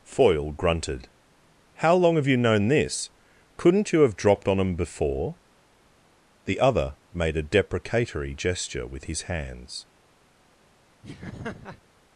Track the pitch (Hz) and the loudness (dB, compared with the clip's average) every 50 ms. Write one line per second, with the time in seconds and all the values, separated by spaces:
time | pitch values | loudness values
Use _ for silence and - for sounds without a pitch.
0 | _ - - - 139 104 85 76 71 76 73 - - 85 85 82 - - 69 64 | _ -10 0 4 4 4 4 2 -2 -6 -8 -2 0 0 0 0 -4 -8 -8 -10
1 | - _ _ _ _ _ _ _ _ _ _ _ _ _ _ - - 160 180 185 | -12 _ _ _ _ _ _ _ _ _ _ _ _ _ _ 0 2 4 4 4
2 | 180 170 170 156 135 139 131 123 120 113 110 104 101 110 147 147 82 - - - | 4 4 2 2 2 2 2 4 4 4 4 4 4 4 2 2 0 0 -4 -8
3 | - - _ _ _ _ _ _ _ _ _ - - 170 180 202 208 - - 160 | -10 -12 _ _ _ _ _ _ _ _ _ 4 4 4 4 4 0 2 4 4
4 | 147 123 95 - - 101 101 - - 101 98 95 95 95 90 80 87 - - - | 4 4 2 2 4 4 4 4 2 0 2 2 0 0 0 -2 -4 -6 -4 -4
5 | 80 71 67 67 82 143 170 _ _ _ _ _ _ _ _ _ _ _ _ _ | -2 -2 -2 -2 -4 -6 -8 _ _ _ _ _ _ _ _ _ _ _ _ _
6 | _ _ _ _ _ _ _ _ _ - 98 - 120 135 120 85 69 69 - _ | _ _ _ _ _ _ _ _ _ -6 -2 2 2 2 2 2 -2 -2 -6 _
7 | _ _ - 87 85 80 76 78 76 73 - 98 92 - - 90 _ - - 117 | _ _ -6 -2 -2 -2 -2 -4 -4 0 0 0 0 0 -6 -8 _ -4 -2 -2
8 | 120 - - 80 71 69 69 - - 92 90 - - - - 64 60 60 67 67 | -2 -4 -6 -8 -8 -8 -10 -6 -4 -4 -4 -4 -8 -10 -10 -10 -10 -10 -14 -14
9 | - - 80 - - - 90 80 71 65 62 62 62 - - - - _ _ _ | -12 -10 -10 -10 -8 -8 -8 -8 -8 -10 -14 -16 -18 -18 -18 -20 -20 _ _ _
10 | _ _ _ _ _ _ _ _ _ _ _ _ _ _ _ _ _ _ _ _ | _ _ _ _ _ _ _ _ _ _ _ _ _ _ _ _ _ _ _ _
11 | _ - - - - - - - - 233 - - - 202 - _ _ _ _ _ | _ -20 -18 -18 -18 -18 -16 -14 -14 -14 -14 -16 -18 -20 -20 _ _ _ _ _
12 | _ _ _ | _ _ _